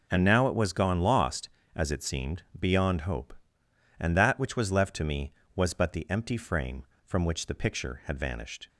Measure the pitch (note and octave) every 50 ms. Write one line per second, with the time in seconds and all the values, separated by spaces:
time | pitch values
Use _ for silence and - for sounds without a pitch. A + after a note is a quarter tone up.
0 | _ _ F#2+ F2+ F2+ G2 G#2+ A#2+ C3 C3 E2+ A2+ A2 F#2 - - G2 F#2 F2+ F2
1 | E2+ G#2 C3 B2 D2 B1+ - - - - _ _ _ _ _ - E2 C#2+ D2+ -
2 | - - - C#2 B1+ C#2 E2+ F#2 - _ - - F#2 F#2 F#2 F#2+ F#2+ F#2+ F#2 E2
3 | D2+ F#2 E2 B1 A#1+ _ - - _ _ _ _ _ _ _ _ _ _ _ -
4 | - F2 E2+ F2+ G#2 B2 - - C3+ B2 - A#2+ A2+ F2+ F#2+ G2 G2 - - -
5 | D#2+ D2+ D2 C#2+ C#2+ C#2+ _ _ _ _ _ G2 F#2 F2 - - F2+ E2+ - E2
6 | D#2 - F#2 G#2+ A2+ - B2 A2+ - - F2+ D#2+ C2 B1+ C2 C2+ - _ _ _
7 | _ _ - F#2 E2+ E2 E2 - - - - - - A#2 - - - C2 A#1+ -
8 | - - C#2+ C2 D2 C2 A#1+ A1+ A1 - - - - _ _